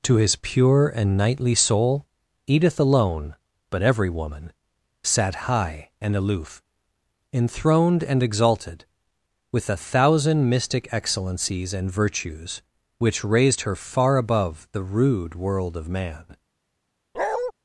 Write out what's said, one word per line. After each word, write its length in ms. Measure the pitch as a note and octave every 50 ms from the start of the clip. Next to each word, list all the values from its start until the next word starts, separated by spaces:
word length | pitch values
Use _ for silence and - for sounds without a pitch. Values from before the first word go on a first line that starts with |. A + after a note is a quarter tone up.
| -
To 120 | - B2+
his 200 | A2 A2 G2+ -
pure 520 | - - - - C3 B2+ B2+ C3+ C#3+ C#3+
and 300 | D3 - A2+ G#2 G2 G2
knightly 380 | G2 G2+ A2+ C3 C#3 B2+ B2 A#2
soul 500 | - - - A2+ G#2 A#2 B2 C3+ D3 - _ _ _ _ _ _ _ _
Edith 320 | - C3+ D#3 F3 E3+ - -
alone, 560 | D3 C3+ C#3 C3+ A2 F#2 E2+ D#2 D2 D2+ D#2 _ _ _ _ _ _ _
but 120 | - F2+
every 280 | F#2+ B2 C3 A2 G2 F2+
woman, 420 | E2+ E2 D#2 D2+ D2 D2 D#2 E2 _ _ _ _ _ _ _ _ _ _ -
sat 320 | - - - G2+ F#2+ F#2 - -
high 440 | - B2+ A2+ F#2+ E2 D#2+ D2+ - _ _ _
and 140 | A2 G#2 G2+
aloof, 460 | G2+ F#2+ G2+ G#2 F2 D2+ - - - _ _ _ _ _ _ _ _ _ _ _ _ _ _
enthroned 720 | - B2 A#2+ A#2 - - - D#3+ D#3 D#3+ E3 F3 F3 E3 D#3
and 180 | C3+ C#3 C3
exalted, 640 | B2+ A#2 G#2 G#2 A#2 A#2 A2+ - - E2+ E2+ - - _ _ _ _ _ _ _ _ _ _ _ _ _
with 180 | - A#2 - -
a 80 | G2+
thousand 720 | - - - - B2+ C3 D3 D#3+ D#3 C#3 D#3 D#3+ D3+ C#3 A#2+
mystic 380 | A#2+ B2+ - - - B2+ - -
excellencies 840 | - A2 - - - G2+ F#2 F#2 F2+ F2 - - G2 F2+ F#2 F2+ G2
and 180 | F#2+ F#2 F#2+
virtues 680 | F2+ G2+ G#2 G#2 - - - F2 D#2 D#2 E2 F2 - - _ _ _ _ _ _ _
which 260 | _ A#2+ A2+ - - -
raised 380 | G2+ G#2+ A#2 C3 C3+ B2 -
her 140 | - G#2+ F#2+
far 420 | - - - - C3 B2+ C3+ C#3
above 500 | C3 A#2 A2 A#2 G#2+ G2 E2+ D#2+ D#2 - _ -
the 100 | G2+ F#2+
rude 500 | F#2+ G2 A2 B2+ C#3 B2 F#2+ E2+ E2 D#2+
world 420 | E2+ F#2 G2 G2 F#2+ F#2 F2 E2+
of 140 | E2+ D#2 E2
man. 480 | F2+ F#2+ F#2 E2+ D#2 D2+ E2 - - _ _ _ _ _ _ _ _ _ _ _ _ _ _ _ _ - F#4 G#4+ C5 B4+ B4 B4 _ _